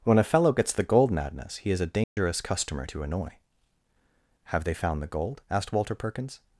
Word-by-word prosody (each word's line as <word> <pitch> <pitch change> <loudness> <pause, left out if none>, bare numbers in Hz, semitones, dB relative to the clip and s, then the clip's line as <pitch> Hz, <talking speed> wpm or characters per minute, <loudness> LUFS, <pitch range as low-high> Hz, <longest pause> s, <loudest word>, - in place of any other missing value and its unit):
When 115 -1 +7
a 110 - +8
fellow 160 +7 +5
gets 120 -4 +2
the 105 - 0
gold 120 +6 +6
madness 75 -6 -5
he - - -5
is 95 -2 +1
a 90 - +1
dangerous 95 -1 -1
customer - - -3
to 75 - -8
annoy." 85 +6 -5 1.2
"Have 85 -1 +1
they 85 -2 -2
found 80 -3 -2
the 75 - -7
gold?" - - -5
asked 100 0 -1
Walter 105 -1 0
Perkins. 125 +4 -7
100 Hz, 200 wpm, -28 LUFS, 85-110 Hz, 1.2 s, a